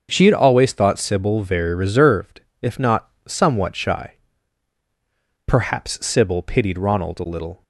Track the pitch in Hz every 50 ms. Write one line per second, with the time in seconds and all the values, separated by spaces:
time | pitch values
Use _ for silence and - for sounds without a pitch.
0 | _ - - - 185 208 208 - 135 135 123 123 131 - - - 101 98 98 -
1 | - - 104 95 92 104 107 110 101 92 95 87 85 85 87 85 95 98 104 127
2 | 151 147 110 90 - _ _ - _ _ _ _ - 123 - - 131 120 113 -
3 | _ _ _ _ _ - - - 202 165 127 104 92 85 - - - 101 90 -
4 | - - _ _ _ _ _ _ _ _ _ _ _ _ _ _ _ _ _ _
5 | _ _ _ _ _ _ _ _ _ - - 123 - - 123 123 _ - - -
6 | - - - 131 110 90 90 87 - - - 131 107 98 90 90 95 101 104 101
7 | 85 82 85 - 90 87 85 82 82 82 98 _ _